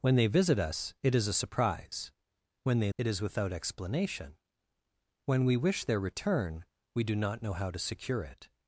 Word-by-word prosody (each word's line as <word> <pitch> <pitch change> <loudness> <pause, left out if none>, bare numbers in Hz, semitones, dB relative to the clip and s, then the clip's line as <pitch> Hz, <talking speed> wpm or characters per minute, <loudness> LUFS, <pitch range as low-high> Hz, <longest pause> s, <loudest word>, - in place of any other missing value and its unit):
When 130 -1 +5
they 120 -2 +7
visit 155 - +5
us, 80 +1 -2
it 135 -1 +4
is 120 -5 +4
a 105 - -1
surprise. - - 0 0.5
When 125 -3 +3
they 105 -3 +1
it 125 -2 -1
is 105 -4 0
without 105 -2 -2
explanation. 90 - -3 0.9
When 130 -2 +3
we 125 -1 +5
wish 185 +11 +1
their 110 -4 +1
return, 95 - -2 0.3
we 115 - +1
do 110 -1 -1
not 105 +2 -2
know 105 -4 -3
how 95 +1 -3
to 90 -1 -8
secure 90 - -2
it. - - -15
110 Hz, 185 wpm, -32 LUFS, 95-130 Hz, 0.9 s, they